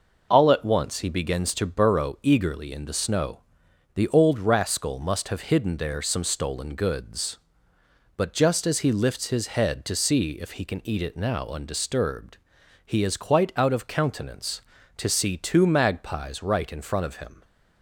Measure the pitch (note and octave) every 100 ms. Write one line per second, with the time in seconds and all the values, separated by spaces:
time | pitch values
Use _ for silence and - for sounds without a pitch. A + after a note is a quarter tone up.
0 | _ _ _ B2 D3+ C#3 A2 G#2+ C#2 -
1 | F#2 F2+ E2+ F2 F2+ - F#2+ E2+ G#2+ F2
2 | C#2+ - C#3 C#3 F2+ C#2+ D2+ C#2 C#2+ D2+
3 | - G#2 D2 - _ _ _ _ _ -
4 | A2 D3+ D#3+ C3 G2 A2+ F#2+ - D#2 C2+
5 | D#2 G2 - F#2+ - D#3 G2+ D#2+ D#2 D2
6 | - F#2 F2 - C#2+ C2 D2 C#2+ G2 C2+
7 | A1+ - - - _ _ _ _ _ _
8 | _ - F2+ - D#3 F3 - - C#3 G#2
9 | B2+ - - B2 G#2 - G2 C#2 - F#2
10 | - D3 E2 - E2+ - F#2 F#2+ - G#2
11 | E2+ D#2 A2 G2+ A#1+ D2+ C#2+ D2 - C3
12 | E2 B1 G#1+ - _ _ _ _ _ A2
13 | G2+ - - D3+ F#3 - C3 B2 - -
14 | D#3 - C2+ G#1+ - - _ _ _ -
15 | G#2 - G#2 F2+ - E3 F#3 D3+ A#2+ F2
16 | - D#2+ C#2 - F2 G2+ D2+ D2+ - G2
17 | E2 - - - _ _ _ _